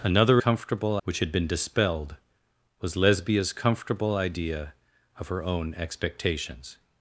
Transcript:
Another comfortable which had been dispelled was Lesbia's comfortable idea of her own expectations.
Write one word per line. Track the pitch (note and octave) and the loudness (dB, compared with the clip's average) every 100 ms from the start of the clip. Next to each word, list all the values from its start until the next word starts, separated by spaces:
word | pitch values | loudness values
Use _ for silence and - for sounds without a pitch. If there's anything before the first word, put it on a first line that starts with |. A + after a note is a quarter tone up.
Another | G#2 F#2 A2+ | 4 4 6
comfortable | B2 A#2+ A2+ - G#2+ G#2+ G#2 | 6 4 0 -2 -4 -2 -2
which | F#2+ E2+ | -4 -4
had | E2+ | -2
been | F2+ E2 | 0 -2
dispelled | F2 - - G2+ D#2+ D2 D2+ _ _ _ _ _ _ | -4 -2 0 0 0 -6 -12 _ _ _ _ _ _
was | F2+ F2+ | -6 4
Lesbia's | G2 F#2+ F2+ G#2 F#2 | 4 4 2 0 0
comfortable | - A#2+ A#2 - G#2 G#2+ G2+ | 0 0 0 -4 -2 0 0
idea | F#2 F2 E2 D#2 D2+ - _ _ _ - | -2 -2 -4 -4 -8 -14 _ _ _ -14
of | - | -6
her | F2+ | -4
own | E2+ F2+ D#2+ D#2+ | -2 -2 -4 -6
expectations. | D#2+ - F2 - F#2+ D#2 - C2+ - - _ _ | -10 -6 -6 -2 -2 -2 -8 -12 -18 -20 _ _